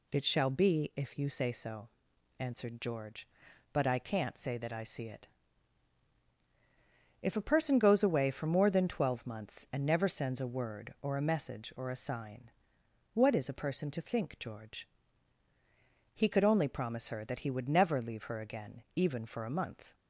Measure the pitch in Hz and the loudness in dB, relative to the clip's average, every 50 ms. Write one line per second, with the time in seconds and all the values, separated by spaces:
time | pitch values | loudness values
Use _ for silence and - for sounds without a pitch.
0 | _ _ - 143 - - - 156 135 131 135 135 190 196 170 156 151 - _ - | _ _ -2 0 0 2 2 4 2 2 4 4 4 6 6 4 0 -2 _ -6
1 | 135 - - - 143 143 - - 131 123 120 - - 117 110 107 101 - _ _ | -6 -6 -4 -2 -2 -2 0 0 0 0 0 -2 -4 -4 -6 -8 -12 -16 _ _
2 | _ _ _ _ _ _ _ _ 131 127 120 - - 117 117 117 - 120 117 113 | _ _ _ _ _ _ _ _ -6 -4 -4 -4 -6 -6 -8 -4 -4 -4 -4 -4
3 | 107 107 110 - - _ _ _ - - - - _ _ _ 147 131 131 127 127 | -8 -10 -12 -16 -18 _ _ _ -20 -20 -20 -20 _ _ _ 0 2 2 0 0
4 | - - 202 190 143 120 - - - 147 120 117 120 117 117 113 113 - - - | -2 -2 -2 -2 -2 -2 -2 -4 -4 -2 -2 -4 -4 -6 -6 -6 -4 -4 -4 -4
5 | 117 110 104 - - _ _ _ _ _ _ _ _ _ _ _ _ _ _ _ | -6 -8 -10 -14 -18 _ _ _ _ _ _ _ _ _ _ _ _ _ _ _
6 | _ _ _ _ _ _ _ _ _ _ _ _ _ _ _ _ _ _ _ _ | _ _ _ _ _ _ _ _ _ _ _ _ _ _ _ _ _ _ _ _
7 | _ _ _ _ - 190 - 214 202 - 294 320 - - 277 247 220 202 208 202 | _ _ _ _ -4 -2 -2 -2 2 4 2 4 4 4 4 6 8 6 6 6
8 | - 196 165 143 135 135 131 - 156 156 170 185 196 208 180 190 185 175 - - | 4 4 4 4 2 2 0 -2 -2 2 4 4 4 6 4 4 2 2 0 0
9 | 147 131 123 117 - 123 113 110 107 - - - - _ - 139 139 147 160 165 | 0 0 0 -2 -6 -8 -8 -8 -10 -10 -10 -12 -10 _ -4 -2 2 2 2 2
10 | 190 190 - - 147 131 127 123 131 123 120 131 123 113 107 104 113 - - _ | 2 0 2 0 0 -2 -2 -2 -4 -4 -2 -4 -4 -4 -6 -8 -12 -14 -14 _
11 | - 139 139 139 143 156 165 151 - - 113 107 107 - - - 131 127 127 127 | -4 -2 -2 0 0 0 0 0 -2 -6 -8 -10 -12 -12 -10 -6 -6 -4 -2 -2
12 | - - 127 117 110 107 104 113 - - _ _ _ _ _ _ _ _ _ _ | -2 -2 -4 -4 -8 -12 -14 -18 -20 -20 _ _ _ _ _ _ _ _ _ _
13 | _ _ _ 214 247 277 247 147 135 - 135 - - 143 131 - 156 147 - 170 | _ _ _ 4 4 6 6 2 0 -2 -4 -4 -4 -4 -4 -4 -4 -4 -6 -6
14 | - - - 233 185 - - _ - 120 107 104 110 107 - - - _ _ _ | -6 -2 -2 -2 -2 -4 -8 _ -10 -10 -10 -12 -14 -14 -14 -16 -16 _ _ _
15 | _ _ _ _ _ _ _ _ _ _ _ _ _ _ _ _ _ _ _ _ | _ _ _ _ _ _ _ _ _ _ _ _ _ _ _ _ _ _ _ _
16 | _ _ _ - 220 208 - 202 190 208 220 202 156 135 - - 131 117 117 117 | _ _ _ 2 2 4 4 4 4 6 4 4 2 0 -2 -4 -4 -4 -4 -4
17 | - - 120 107 110 - 123 - - 143 127 131 123 131 147 175 190 160 156 127 | -4 -4 -4 -6 -6 -6 -8 -4 -4 -2 -2 -2 -2 4 6 6 6 6 4 -2
18 | 117 117 113 107 - - 117 110 110 107 - 110 104 101 - 113 - _ _ 165 | -2 -4 -8 -8 -6 -8 -8 -8 -8 -8 -10 -10 -10 -12 -14 -16 -20 _ _ 0
19 | 185 175 135 117 113 - - 120 110 113 139 180 165 101 - - - - _ _ | 0 2 0 -2 -6 -6 -6 -6 -6 -4 -4 -4 -4 -6 -8 -14 -20 -20 _ _
20 | _ | _